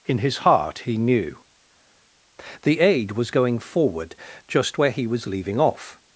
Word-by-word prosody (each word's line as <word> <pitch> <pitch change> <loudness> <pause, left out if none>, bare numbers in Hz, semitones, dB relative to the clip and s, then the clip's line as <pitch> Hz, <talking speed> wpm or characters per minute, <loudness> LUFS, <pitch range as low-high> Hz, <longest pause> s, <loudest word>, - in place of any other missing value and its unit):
In 130 -4 -1
his 135 -3 -1
heart - - +3
he 115 -2 -4
knew. 120 +1 0 1.2
The 150 +2 +2
aide 165 - +3
was 115 +2 -3
going 125 -2 +1
forward 85 - -2 0.3
just - - -1
where 145 -2 +3
he 130 -3 -4
was 120 0 -4
leaving 95 +1 -5
off. - - -1
120 Hz, 155 wpm, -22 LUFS, 110-140 Hz, 1.2 s, heart